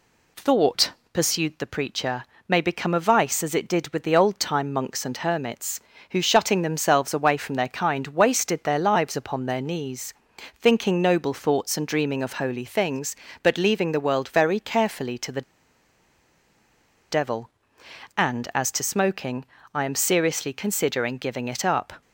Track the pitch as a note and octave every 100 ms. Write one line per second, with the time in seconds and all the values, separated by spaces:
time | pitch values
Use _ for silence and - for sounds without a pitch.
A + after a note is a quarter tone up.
0 | _ _ _ - - B3+ D3 - - -
1 | _ - E3 - D#3 _ C#3 - C#3 -
2 | B2+ B2+ - _ - F3+ E3 - F3 F3
3 | E3+ A3+ C#3+ - D#3+ D#3 - F3 - D#3+
4 | D#3+ D#3+ G3+ G3 - C#3+ C#3 C#3 C3 -
5 | C3 B2+ E3 E3+ B2 - - - _ -
6 | - F#3 F3 A3+ - F#3+ E3 D#3 - C#3+
7 | C#3 D3+ D3 C#3+ - C3+ B2+ - F3 C#3
8 | C#3 D3+ A3+ B3 - E3 - D3 F#3 G#3
9 | D#3 C#3+ - C3+ B2+ B2+ C#3 E3+ C#3 B2+
10 | - - _ - - _ A#3 A#3 - F3+
11 | F3+ F3 C#3+ C3+ - C#3+ - - D3+ D3+
12 | C#3+ C3+ B2+ - C3+ B2 B2 - F3+ C3+
13 | D3 - - - F3+ E3+ F#3+ G#3+ E3+ D3+
14 | C#3+ C3+ C3 D#3+ D#3+ G#3 - A3+ A3 -
15 | B2+ A#2+ - C3+ - _ _ _ _ _
16 | _ _ _ _ _ _ _ _ _ _
17 | _ D3+ C3 A2+ A#2 _ _ _ - -
18 | - - D3+ A#2+ A#3+ - C3 - - G3+
19 | G3 F#3+ C3 B2+ - - - D3 C3+ C#3
20 | - F3+ E3 - C#3 - G#3 - D3 C3+
21 | A#2+ C3 C3+ B2 B2 B2 F#3 C#3+ - -
22 | _